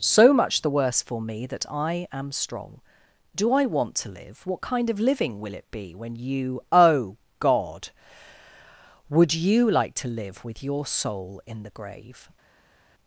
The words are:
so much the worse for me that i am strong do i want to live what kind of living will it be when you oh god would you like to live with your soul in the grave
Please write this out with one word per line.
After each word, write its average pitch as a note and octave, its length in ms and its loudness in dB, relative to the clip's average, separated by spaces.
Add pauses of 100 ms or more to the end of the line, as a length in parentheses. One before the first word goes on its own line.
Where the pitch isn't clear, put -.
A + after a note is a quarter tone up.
so A#3+ 300 8
much A#3 300 2
the D#3 80 0
worse C3+ 320 2
for A#2 180 -6
me A2 240 -6
that C3 240 -8
i E3 420 -4
am C#3 200 -8
strong G2+ 480 -8 (560)
do G#3+ 180 2
i C#4 140 2
want C#3 300 -2
to - 120 -6
live - 360 -16
what F3+ 140 -4
kind A#3+ 300 -2
of G#3 100 -2
living G3+ 400 0
will G#2 140 -8
it - 160 -12
be G2 240 -10
when A#2 240 -10
you C3 420 -4 (120)
oh D#3 460 6 (220)
god A2 500 0 (1200)
would D#3+ 240 6
you G#3+ 340 4
like C3 260 2
to - 120 -6
live A2 360 -8
with A#2 200 -10
your C#3+ 240 -4
soul G2 580 -6
in A2 160 -12
the G#2 80 -12
grave G#2 640 -16 (760)